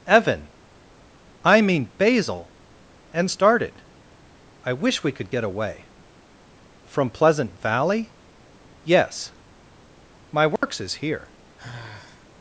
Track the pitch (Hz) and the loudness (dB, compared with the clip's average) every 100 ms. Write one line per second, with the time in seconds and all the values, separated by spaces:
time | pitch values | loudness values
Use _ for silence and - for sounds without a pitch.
0 | - 220 180 92 - - - - - - | 4 4 4 -4 -8 -20 -20 -20 -20 -20
1 | - - - - 170 214 202 170 117 - | -20 -20 -20 -2 4 4 4 0 -2 0
2 | 202 247 151 90 - - - - - - | 2 2 -2 -8 -12 -20 -20 -20 -20 -20
3 | - 165 185 - 196 233 120 - - - | -8 -4 -4 2 4 4 -2 -8 -20 -20
4 | - - - - - - 127 127 233 - | -20 -20 -20 -20 -20 -12 -6 -2 -2 -2
5 | 147 - 104 123 110 95 104 - - - | -4 -6 -6 -4 -4 -4 -6 -8 -20 -20
6 | - - - - - - - - - - | -20 -20 -20 -20 -20 -20 -20 -20 -8 -4
7 | 127 - 156 151 117 - 110 117 160 214 | -4 2 2 4 -4 -6 -4 0 0 -2
8 | 220 - - - - - - - 160 175 | -6 -16 -20 -20 -20 -20 -20 -16 2 2
9 | - - - - - - - - - - | 2 -6 -16 -18 -20 -20 -20 -20 -20 -20
10 | - - - 151 151 - 262 - 95 - | -20 -20 -6 0 0 0 -6 -6 -10 -8
11 | 147 143 - - - - 120 120 113 104 | -6 -6 -10 -20 -20 -20 -16 -16 -16 -18
12 | - - - - | -20 -20 -20 -20